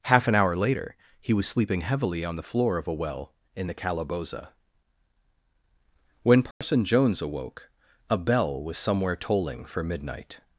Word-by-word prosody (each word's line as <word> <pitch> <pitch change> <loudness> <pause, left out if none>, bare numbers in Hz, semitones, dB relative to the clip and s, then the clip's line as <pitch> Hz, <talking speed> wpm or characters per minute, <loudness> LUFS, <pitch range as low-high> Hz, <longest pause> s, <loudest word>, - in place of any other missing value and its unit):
Half 125 -1 +5
an 115 - +4
hour 95 -4 +4
later 125 +9 -1 0.2
he - - 0
was 100 -2 +4
sleeping 100 -6 +2
heavily 90 -5 -2
on 85 -1 -5
the 80 - -8
floor 120 -6 0
of 85 - -7
a 85 - -2
well 75 -4 -7 0.2
in 95 -1 -5
the 85 - -6
calaboza. 85 -2 -5 1.7
When 120 +2 +7
Parson 125 -2 0
Jones 120 -1 +3
awoke, 75 0 -8 0.4
a - - +3
bell 90 - 0
was 80 +2 -1
somewhere 95 -4 +2
tolling 95 -2 -3
for - - -6
midnight. 70 -6 -8
90 Hz, 160 wpm, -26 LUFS, 85-115 Hz, 1.7 s, When